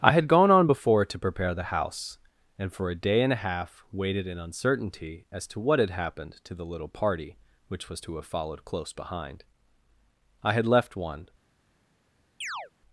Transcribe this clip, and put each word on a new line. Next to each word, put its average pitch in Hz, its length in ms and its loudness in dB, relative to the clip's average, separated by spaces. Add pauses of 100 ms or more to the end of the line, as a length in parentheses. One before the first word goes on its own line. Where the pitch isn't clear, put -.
I 131 100 8
had 160 140 4
gone 175 220 8
on 185 180 8
before 113 380 4
to - 140 -6
prepare 92 360 -2
the 87 220 -4
house, - 400 -6 (420)
and 98 140 -4
for 92 180 -4
a 87 100 -6
day 104 200 2
and 131 140 2
a 110 100 -4
half 90 480 -6
waited 95 360 -2
in 87 100 -8
uncertainty 87 920 -4
as 98 180 -10
to - 120 -10
what 139 180 2
had 104 120 2
happened 82 560 -8
to - 80 -12
the 85 120 -10
little 82 220 -8
party 85 480 -2 (320)
which - 220 -10
was 85 100 -10
to 82 160 -10
have 78 100 -10
followed 78 380 -8
close - 300 -8
behind. 80 500 -10 (1000)
I 107 100 2
had 113 160 2
left 120 280 4
one 82 340 -8 (1600)